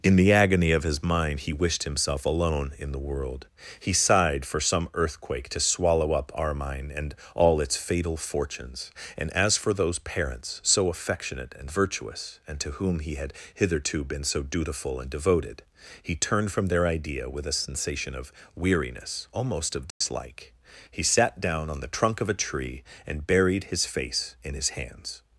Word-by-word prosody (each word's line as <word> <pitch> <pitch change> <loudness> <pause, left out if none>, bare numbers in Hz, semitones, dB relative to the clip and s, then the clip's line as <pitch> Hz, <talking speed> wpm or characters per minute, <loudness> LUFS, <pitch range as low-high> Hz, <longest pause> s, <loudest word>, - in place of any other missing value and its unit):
In 95 0 +7
the 95 +3 +8
agony 95 -5 +6
of 80 -1 +4
his 75 0 -2
mind 80 -5 0
he 80 +3 -4
wished 85 +2 +1
himself 70 0 -1
alone 75 -4 0
in 70 -1 -8
the 70 0 -7
world: 65 -2 -6 0.3
he 100 - -2
sighed 80 -6 +5
for - - -2
some 85 0 +2
earthquake - - -3
to - - +2
swallow 80 -3 +3
up - - -2
Armine 70 -2 -4
and 75 0 -6 0.2
all 85 -3 +6
its 70 - +1
fatal 85 -2 -2
fortunes; 65 -4 -6 0.2
and - - -4
as 100 +4 +5
for 105 - 0
those 85 -2 0
parents, 60 -6 -5
so - - +6
affectionate 65 0 -5
and 70 - -14
virtuous, 100 +5 -3
and 75 -1 -10
to 75 - -3
whom 90 +3 -1
he 80 0 -7
had 75 - -7 0.2
hitherto 80 - 0
been 70 +1 -7
so 70 - +1
dutiful 70 -2 -4
and 65 +1 -10
devoted, 80 +1 0 0.4
he 85 - -4
turned 105 +5 +1
from 105 +2 0
their 90 -1 +3
idea 80 -4 -4
with 70 +2 -8
a - - -3
sensation - - -2
of 65 +2 -11 0.2
weariness, 85 -9 -1
almost - - -2
of - - -7
dislike. 60 -2 -5 0.3
He - - -6
sat 95 - +5
down 80 -5 -2
on 70 -3 -7
the - - -10
trunk 110 -2 +1
of - - -1
a - - +1
tree 65 0 -5 0.2
and 75 +1 -7
buried 95 +1 +4
his 90 -1 +1
face - - -2
in - - -8
his - - +1
hands. - - -9
80 Hz, 180 wpm, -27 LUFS, 70-90 Hz, 0.4 s, the